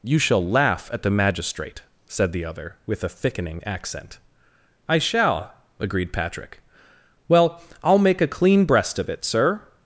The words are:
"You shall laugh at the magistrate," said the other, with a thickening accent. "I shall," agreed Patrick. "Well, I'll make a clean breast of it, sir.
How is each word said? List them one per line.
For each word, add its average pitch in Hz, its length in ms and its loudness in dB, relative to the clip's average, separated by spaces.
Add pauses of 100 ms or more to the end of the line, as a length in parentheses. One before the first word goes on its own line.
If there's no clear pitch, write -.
"You 147 160 0
shall 104 260 2
laugh 110 460 0
at - 120 -8
the 101 80 2
magistrate," 98 720 -2 (220)
said 92 260 -2
the 85 140 -4
other, 82 400 -12
with - 180 -4
a 90 60 -4
thickening 87 540 -6
accent. - 560 -10 (680)
"I 160 80 2
shall," 160 560 -2 (260)
agreed 92 320 -2
Patrick. - 500 -8 (640)
"Well, 170 340 4 (220)
I'll 185 140 4
make 190 240 4
a 165 60 2
clean 196 380 4
breast 123 340 2
of 90 100 -4
it, - 140 -8
sir. 156 380 0 (240)